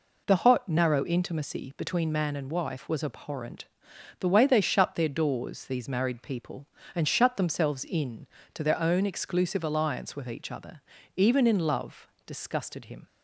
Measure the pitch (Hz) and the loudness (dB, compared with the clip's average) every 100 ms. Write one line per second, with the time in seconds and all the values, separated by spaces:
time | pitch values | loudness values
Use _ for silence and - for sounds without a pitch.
0 | _ _ - 185 240 247 - 160 170 143 | _ _ 2 6 6 6 2 2 4 2
1 | - 175 175 160 143 - 131 - - 175 | 2 0 0 -4 -4 -6 -8 -8 -4 -2
2 | 160 156 151 143 135 170 143 131 - 156 | 0 -2 -2 -4 -4 -4 -4 -6 -4 -4
3 | 147 - - 139 117 - - _ - - | -4 -6 -8 -8 -8 -12 -16 _ -20 -20
4 | - - 180 196 269 240 - - 185 - | -20 -4 4 6 6 4 4 2 2 2
5 | 160 139 156 127 120 123 - 131 117 127 | -2 0 0 0 -4 -8 -6 -6 -4 -2
6 | 127 123 - 127 - - 143 _ - 175 | -2 -4 -6 -8 -8 -14 -14 _ -8 -2
7 | 151 - 247 - 175 - 151 135 - 170 | 0 4 2 4 -2 2 0 0 -4 -2
8 | 135 113 135 - - - 151 151 165 180 | -2 -6 -14 -20 -18 -4 0 2 2 2
9 | 196 - - 175 185 175 156 151 156 127 | 0 -4 -2 0 0 -2 -2 0 -2 -4
10 | 127 - 127 113 - 123 165 170 _ - | -8 -8 -8 -8 -8 -10 -10 -18 _ -20
11 | - - 208 269 233 202 160 127 123 - | -12 2 4 4 4 2 2 0 -4 -14
12 | - _ - 135 - 147 - 135 110 117 | -20 _ -14 -12 -4 -6 -6 -14 -14 -16
13 | - _ | -18 _